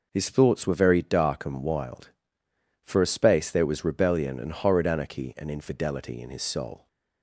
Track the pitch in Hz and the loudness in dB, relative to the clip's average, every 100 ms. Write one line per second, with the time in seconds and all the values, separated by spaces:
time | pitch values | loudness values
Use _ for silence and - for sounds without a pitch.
0 | _ 98 - - 131 - - 87 92 90 | _ -4 0 4 4 4 -2 4 4 4
1 | - 92 78 69 73 67 73 76 62 - | 2 2 2 -2 -8 -6 -4 -4 -6 -14
2 | - _ _ _ _ _ _ _ - 98 | -20 _ _ _ _ _ _ _ -2 0
3 | 90 - 113 82 - 87 78 76 82 73 | 2 4 4 4 2 0 0 -2 -4 0
4 | 92 85 67 65 69 85 101 90 85 80 | 0 0 -4 -6 -10 -2 0 2 0 -2
5 | 69 - 64 - 76 73 - 67 76 67 | -4 -8 -10 -10 -8 -8 -10 -6 -6 -6
6 | - 60 60 65 - 80 60 50 _ _ | -10 -12 -12 -8 -6 -6 -8 -12 _ _
7 | _ _ | _ _